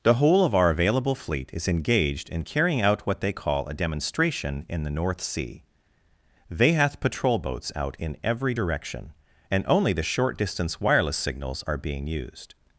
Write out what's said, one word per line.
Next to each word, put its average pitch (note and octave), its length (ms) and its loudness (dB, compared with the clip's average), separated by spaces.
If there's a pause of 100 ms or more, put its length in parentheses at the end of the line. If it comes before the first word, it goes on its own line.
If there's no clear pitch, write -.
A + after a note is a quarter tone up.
"The A#2 120 6
whole D#3 280 6
of B2 120 2
our F2+ 160 6
available A2+ 420 2
fleet D2 400 -6
is - 140 -4
engaged E2 640 0
in E2 160 -4
carrying D#3 360 0
out G#2 260 2
what G2 140 0
they G2 140 -2
call C#2+ 340 -2
a D2 60 -6
demonstration D2+ 960 -2
in D#2+ 140 -2
the D2+ 60 -4
North F2 300 -2
Sea. - 440 -8 (880)
They A2+ 220 4
hath D3 300 2
patrol B2 360 0
boats C2 380 -4
out C#2+ 240 -4
in D#2 240 -4
every A#2+ 300 -2
direction, D#2+ 600 -4 (380)
and F#2+ 180 2
only D#3+ 240 4
the D#2+ 100 0
short - 340 0
distance F#2 440 -2
wireless G#2+ 360 2
signals C2+ 520 -6
are D2 80 0
being C#2+ 320 -4
used. - 460 -6 (240)